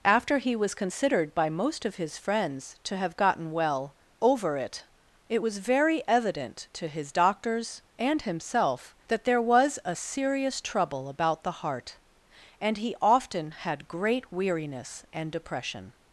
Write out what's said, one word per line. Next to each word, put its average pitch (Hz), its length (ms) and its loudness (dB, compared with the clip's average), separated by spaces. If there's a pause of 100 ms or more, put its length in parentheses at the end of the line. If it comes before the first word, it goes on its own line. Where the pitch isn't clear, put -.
After 240 360 4
he 247 160 0
was 208 180 0
considered 190 640 0
by 160 140 2
most 196 360 -4
of 202 120 -4
his 165 200 -8
friends 180 680 -4
to 196 140 -6
have 185 200 -4
gotten 175 340 2
well 147 440 -2 (260)
over 214 360 4
it, - 280 -8 (440)
it 226 140 0
was 208 180 -2
very 269 480 2
evident 196 640 0
to - 140 -8
his 147 240 -6
doctors 220 720 2 (160)
and 285 220 0
himself 165 760 0 (140)
that 226 160 -2
there 247 160 4
was 240 440 4
a 175 100 -2
serious 269 680 -2
trouble 139 480 -2
about 160 340 0
the 180 80 -2
heart, - 480 -6 (640)
and 214 160 0
he 226 240 -4
often 196 500 4
had 151 380 -6
great 214 420 -2
weariness 160 840 -4
and 160 200 -6
depression. 123 600 -8 (200)